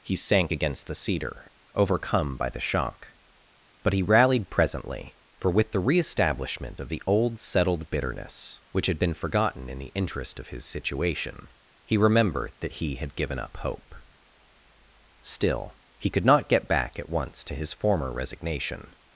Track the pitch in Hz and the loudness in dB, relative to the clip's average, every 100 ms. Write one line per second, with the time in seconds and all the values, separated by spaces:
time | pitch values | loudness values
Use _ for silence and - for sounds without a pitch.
0 | - 92 - 101 85 76 76 69 - 78 | -2 2 4 4 2 0 0 -2 0 0
1 | - 87 60 - - _ _ - 95 90 | 2 0 -4 -10 -20 _ _ 0 2 0
2 | - 98 73 65 64 - - 90 62 - | 2 0 0 -2 -4 -4 -2 -2 -2 -6
3 | - _ _ _ _ _ _ _ 98 98 | -20 _ _ _ _ _ _ _ 0 0
4 | 90 110 131 127 98 - 80 67 - 58 | 4 6 6 2 0 2 2 0 -8 -10
5 | 50 - _ _ 95 92 110 101 95 175 | -12 -18 _ _ 2 2 2 0 2 2
6 | 160 - 85 67 67 - 64 50 69 80 | 2 2 2 0 -4 -6 -8 -8 -6 -4
7 | - 104 117 113 - 95 90 87 80 73 | 2 2 2 0 2 2 2 0 -2 -2
8 | 67 53 50 - - - _ 95 92 80 | -2 -6 -6 -4 -4 -6 _ -2 0 2
9 | 87 80 82 104 107 - 65 65 67 - | 0 0 -2 0 -2 -4 -10 -10 -8 -4
10 | 92 - 64 - - 60 - 76 - 69 | -4 -4 -6 -8 -8 -4 -4 -2 -4 -2
11 | 87 76 - - - _ _ _ - 107 | -2 -2 -6 -10 -20 _ _ _ 0 4
12 | 107 113 104 69 53 - 76 - 78 65 | 6 4 2 0 -6 -6 -8 -4 -6 -4
13 | 73 - 71 65 50 - 67 50 _ - | -6 -4 -4 -4 -8 -6 -6 -8 _ -20
14 | - _ _ _ _ _ _ _ _ _ | -20 _ _ _ _ _ _ _ _ _
15 | _ _ - - 98 60 50 - _ _ | _ _ -2 2 2 0 -6 -16 _ _
16 | 98 - 98 143 - 113 - 76 60 - | -2 2 4 4 4 0 2 -2 -2 -8
17 | 78 82 65 - - 69 78 - 107 90 | -4 -4 -4 -6 -6 -4 -4 0 0 0
18 | 67 62 65 - 82 73 - - - - | 0 -4 -6 -6 -6 -4 -4 -6 -12 -20
19 | _ | _